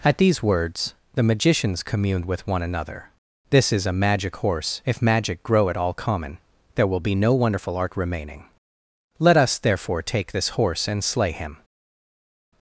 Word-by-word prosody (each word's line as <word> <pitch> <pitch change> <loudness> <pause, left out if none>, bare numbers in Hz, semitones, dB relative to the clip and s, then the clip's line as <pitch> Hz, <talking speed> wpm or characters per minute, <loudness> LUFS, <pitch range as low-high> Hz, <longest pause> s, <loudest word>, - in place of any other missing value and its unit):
At 145 -1 +4
these 190 -2 +4
words 85 -6 -1 0.2
the 125 - +1
magicians 110 - +2
communed 100 -5 -2
with 90 -1 -6
one 95 -3 -1
another. 85 -3 -7 0.4
"This 135 -3 +5
is 105 -5 0
a 95 - -1
magic 95 -1 0
horse; - - -2
if 125 +1 -3
magic 115 -2 +1
grow 105 -4 +3
at 85 - -4
all 90 0 -1
common, - - -5 0.4
there - - +3
will 95 -2 -2
be 100 +3 -1
no 110 +5 +3
wonderful 110 -8 0
art 90 0 -4
remaining. 85 -6 -6 0.7
Let 170 0 +7
us, 135 -6 +4
therefore, - - -1
take - - -4
this - - -1
horse - - -1
and 105 -1 -3
slay - - 0
him." - - -11
100 Hz, 170 wpm, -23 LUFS, 90-115 Hz, 0.7 s, Let